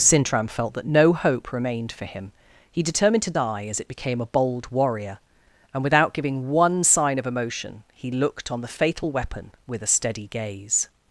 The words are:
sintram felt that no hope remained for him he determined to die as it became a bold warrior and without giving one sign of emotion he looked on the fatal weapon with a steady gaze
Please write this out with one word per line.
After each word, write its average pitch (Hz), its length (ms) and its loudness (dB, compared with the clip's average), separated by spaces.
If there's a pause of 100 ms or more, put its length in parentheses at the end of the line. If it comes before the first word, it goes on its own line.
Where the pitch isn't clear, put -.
sintram 123 460 4
felt 113 260 -4
that - 140 -6
no 151 260 8
hope 147 400 0
remained 120 380 -4
for - 140 -12
him 98 260 -12 (400)
he 170 100 -2
determined 208 420 2
to 170 140 -4
die 110 320 -2
as 107 140 -6
it - 80 -10
became 123 320 -4
a 117 60 -4
bold 127 440 0
warrior 113 480 0 (560)
and 135 80 -2
without 151 300 4
giving 135 340 -4
one 175 380 4
sign 143 340 4
of 127 80 -4
emotion 120 560 -6 (140)
he 127 120 -8
looked 127 400 -2
on 120 120 -4
the 120 120 -10
fatal 160 380 -2
weapon 117 400 -6 (160)
with 117 140 -6
a 107 120 0
steady 107 340 -2
gaze 104 600 -4 (240)